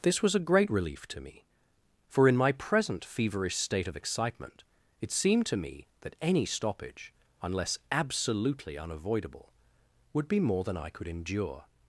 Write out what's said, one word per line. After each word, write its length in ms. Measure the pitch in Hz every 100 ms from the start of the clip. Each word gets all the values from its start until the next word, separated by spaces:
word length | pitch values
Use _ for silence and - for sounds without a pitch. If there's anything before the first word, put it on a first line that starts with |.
This 200 | 180 -
was 100 | 208
a 60 | 196
great 320 | 165 185 202
relief 340 | 104 82 71 -
to 120 | -
me, 220 | 67 - _ _ _ _ _ _ _
for 200 | - 131
in 80 |
my 160 | 123 131
present 540 | 139 - 214 208 92
feverish 500 | - - 110 98 92
state 320 | - - 98 92
of 80 |
excitement 680 | - - - 117 - - - _ _ _ _
it 120 | 110
seemed 340 | - 190 226
to 120 | 220 104
me 280 | 73 69 - _
that 140 | - -
any 240 | 160 185 98
stoppage, 680 | - 110 - - - - _ _ _
unless 360 | 90 92 87 - _
absolutely 880 | 143 143 - - 104 123 143 - 73
unavoidable, 760 | 78 80 87 110 - - - _ _ _ _ _ _
would 140 | 147 151
be 120 | 208
more 240 | 147 95
than 140 | 95 90
I 100 | 76
could 200 | - -
endure. 580 | 85 82 101 90 67 - _